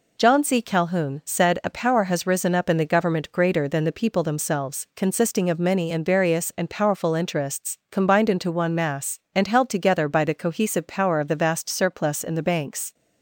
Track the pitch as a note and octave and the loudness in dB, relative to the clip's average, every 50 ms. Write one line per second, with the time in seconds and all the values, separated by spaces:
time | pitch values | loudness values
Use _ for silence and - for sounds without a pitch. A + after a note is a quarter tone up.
0 | _ _ _ - - A#3 C4+ C#4+ D4 - C4 A#3+ - - - F3+ E3+ E3 F3+ F3+ | _ _ _ 2 4 6 6 4 2 2 0 0 0 0 0 0 0 0 -2 -2
1 | D3+ C#3 C#3 D3+ _ - - - F#3 F3 F3 - - - - - - B3 B3+ A#3 | -2 -2 -6 -8 _ -8 2 2 4 4 4 0 -2 -6 -6 -2 0 2 2 2
2 | G3 F#3 F3+ E3+ - F#3 F#3 F#3 - F3+ F3 F3+ F3 - E3 E3 D#3 D3 - E3+ | 2 2 -2 -2 0 0 0 0 2 0 0 0 2 2 0 0 2 2 2 2
3 | F3 F3 D#3+ D#3+ D3+ - - - F3+ F3+ F3+ E3+ C#3+ C#3+ E3+ D#3+ D#3 D#3+ - - | 2 2 -2 -2 -4 -4 0 2 2 2 2 0 0 0 0 0 0 -2 -2 -2
4 | A#3 A3 - F#3 D#3+ E3+ D3+ D3+ - - D#3+ C#3+ C3+ C3+ D3 - - _ _ - | -4 0 0 0 0 0 -2 -4 -2 -2 -2 -2 -4 -6 -8 -10 -12 _ _ -2
5 | G3+ F#3+ F#3+ - A#3 A3 - A3 F3+ F3+ E3+ E3 F3 F3 F#3+ F#3+ E3+ D#3+ E3+ D#3+ | -2 -2 2 2 0 0 0 0 0 0 0 0 0 0 0 0 -2 -2 -2 -2
6 | D#3 F3+ F#3 F#3+ F#3+ E3+ E3 E3 E3+ - - - E3+ - - - G#3 G#3 G3 - | 0 0 2 2 2 2 2 0 -2 -6 -6 -6 -6 -6 -2 0 0 0 0 0
7 | - E3+ D#3+ D#3+ F3 - - D#3 C#3 C#3 - - _ - - _ _ _ - G3 | 0 -2 0 0 -2 -2 -2 -4 -2 -2 -6 -8 _ -10 -12 _ _ _ -2 0
8 | F#3+ F#3 G3 G#3 A3+ A3 F#3+ F3+ - F3+ E3 F3 E3+ E3 E3 E3 E3 D#3 C#3 C#3 | 2 4 4 4 4 2 0 0 -2 -2 -2 -2 -2 0 0 -2 -2 -2 -4 -6
9 | - - - - _ _ _ G3 G3 G3 A3 B3+ C4 B3 - F#3 - F#3+ F#3 E3+ | -6 -8 -10 -10 _ _ _ 0 0 4 2 2 2 2 -2 0 2 2 2 2
10 | D3+ D3 C#3+ D#3+ D3+ D#3+ D3+ - - F3 D#3+ - G#3+ G#3+ - F3+ D#3 - - - | 0 2 2 2 2 0 -2 -2 -4 -4 -2 0 -2 0 -2 -4 -4 -4 -4 -2
11 | F#3+ F#3 E3 D3+ D3 D3 E3 D3+ E3+ D#3+ E3 - - - - - G3 F#3 _ - | 0 2 2 0 0 -2 0 0 0 0 0 -2 -6 -8 -2 0 -2 -2 _ -2
12 | G#3+ G3+ F#3+ - - - E3 E3 D#3 F3+ F3 E3 C#3+ C3+ - - - - _ _ | -4 -2 -2 -4 -6 -4 -4 -2 -2 0 -2 -2 -4 -6 -8 -10 -10 -10 _ _
13 | _ _ _ _ | _ _ _ _